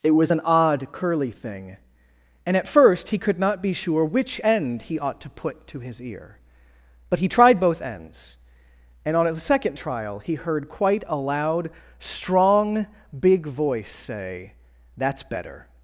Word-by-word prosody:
It 155 - +4
was 160 +2 +4
an 160 -2 +2
odd 160 -5 +3
curly 160 -8 -2
thing, 95 -3 -13 0.7
and 185 +1 +2
at 185 - -2
first 235 -12 +6
he 210 - -1
could 195 -1 -1
not 195 0 0
be 195 -2 -1
sure 165 -4 0
which 255 +10 -2
end 150 - +1
he 160 +5 -6
ought 140 -2 -5
to 145 - -15
put 155 +1 -9
to 140 - -12
his 120 -1 -13
ear. 120 -6 -14 0.7
But - - -1
he 190 - +1
tried 245 -1 +7
both 175 -2 +2
ends, 80 - -13 0.7
and 155 - 0
on 165 0 +4
the 160 -1 -2
second 270 - 0
trial 110 -7 -7
he 160 +10 -5
heard 155 -2 -5
quite 200 +5 0
a 155 - -3
loud, 150 +4 -2 0.3
strong, 205 +3 +2 0.3
big 185 0 +4
voice 140 -7 -3
say: 95 - -10 0.4
'That's - - -3
better.' - - -11
160 Hz, 165 wpm, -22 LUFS, 125-185 Hz, 0.7 s, tried